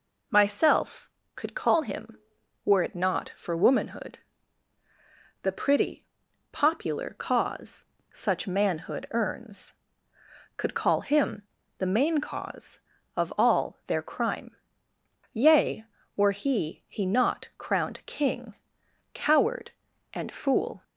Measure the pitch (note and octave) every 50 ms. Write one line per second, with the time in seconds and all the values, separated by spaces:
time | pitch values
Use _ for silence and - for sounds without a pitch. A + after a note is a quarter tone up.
0 | _ _ _ _ _ _ - G#3 G#3 G3+ - - E4 D#4 C4 - - - - -
1 | - _ _ _ _ _ _ - - G#3+ - - - A#3 A3 E4 C#4+ G#3+ - -
2 | - - - - _ _ _ _ _ _ _ _ _ G3+ G3+ F#3+ E3+ - - E3+
3 | F3+ F#3 F3 D3 - - - - - - E3+ E3 F3+ A#3 C#4 G#3+ E3+ F#3 - -
4 | - - - - _ _ _ _ _ _ _ _ _ _ _ _ _ _ _ _
5 | _ _ _ _ _ _ _ _ - G3 F#3+ - - - C#4+ B3+ F#3 D3 - -
6 | _ _ _ _ _ _ _ _ _ _ - - C#4 D#4 E4 - - D#3+ D3+ -
7 | - - - _ - - B3+ A#3+ E3 - - - - - - - - _ _ _
8 | _ _ - - - G#3 F#3 - - G3+ F3+ G3 G#3 G3+ E3+ D#3+ - - D3+ D3+
9 | - - - A#3 G#3+ - - - - - G3 - - - _ _ _ _ _ _
10 | _ _ _ _ _ - - - - _ _ - - - - - - G3+ E3 -
11 | - - C#4+ D4+ A3 - - - _ _ _ _ _ _ _ _ F#3+ F#3 F#3 A3
12 | C#4 E4 E4 D4+ C#4 - - - - - - - - - - _ _ _ _ _
13 | _ _ _ F3 E3+ F3 - - A#3 B3 G3 C#3+ - - - _ _ - D#3+ D#3+
14 | D#3 - - - A#3+ G#3+ C#3+ E2 F2 - _ _ _ _ _ _ _ _ _ _
15 | _ _ _ _ _ _ _ G#3+ B3 D#4 D#4+ B3 D#3 C3+ C#3 A3 - _ _ _
16 | _ _ _ - G3+ G3+ G3 - - C#4 C4+ G#3+ D#3+ D#3 - _ _ _ - -
17 | G3 F#3 G3 B3 A#3+ F#3 - - - - _ - - - G#3 F3+ D#3+ - - -
18 | _ - - - D4 B3 - - - - - _ _ _ _ _ _ _ _ _
19 | _ _ _ - - - D#4 D4+ G#3 - - - - - _ _ _ _ _ _
20 | _ _ - F3+ D#3+ - - - - C#4 C4+ F#3+ - - - F#3 _ _ _